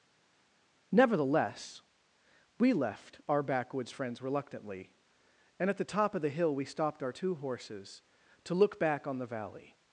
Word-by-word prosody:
Nevertheless 160 - +4 0.8
we 250 +2 +6
left - - -4
our 145 -1 +3
backwoods 130 -2 -3
friends 125 -3 -6
reluctantly; 130 -8 -6 0.7
and 180 +3 +2
at 200 - -3
the 190 - -1
top 205 +1 +1
of 185 - -3
the 150 - +1
hill 165 +2 +1
we 140 0 -2
stopped 150 +2 -3
our 130 -3 -4
two 185 +9 -3
horses 110 -8 -9 0.4
to 170 - -3
look 205 +2 +5
back 155 -4 +1
on 135 -2 -4
the 125 - -5
valley. 110 -6 -10
145 Hz, 150 wpm, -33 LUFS, 125-175 Hz, 0.8 s, we